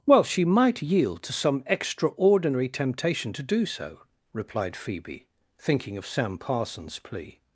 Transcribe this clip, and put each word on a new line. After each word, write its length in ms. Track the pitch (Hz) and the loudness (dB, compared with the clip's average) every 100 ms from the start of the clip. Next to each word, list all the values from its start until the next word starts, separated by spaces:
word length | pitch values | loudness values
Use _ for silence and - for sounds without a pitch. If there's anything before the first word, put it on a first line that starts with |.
| - | 8
"Well 160 | 269 | 8
she 220 | - - | 8 2
might 360 | 170 208 254 240 | 4 6 4 2
yield 400 | 147 190 110 85 | 0 2 2 -2
to 100 | - | -8
some 300 | 127 151 139 127 | 0 0 0 0
extraordinary 1000 | 196 - - 160 - 196 202 165 127 131 | -2 -2 -2 -2 2 4 4 2 0 -2
temptation 640 | - 135 127 170 170 113 | -2 -4 0 -2 -2 -6
to 100 | 101 | -8
do 240 | 135 220 214 | -2 -2 -2
so," 340 | - 76 80 _ _ _ | -4 -10 -12 _ _ _
replied 420 | 110 101 110 92 | -10 -6 -4 -4
Phoebe, 520 | - - 90 - 69 _ _ _ _ | -6 -8 -8 -10 -16 _ _ _ _
thinking 360 | - 139 - | -2 -2 -2
of 120 | 98 - | -10 -6
Sam 320 | - 110 95 | -4 -2 -4
Parsons' 580 | - 123 110 - 78 - | -4 -4 -4 -8 -14 -16
plea. 420 | - 95 71 - _ | -12 -12 -12 -20 _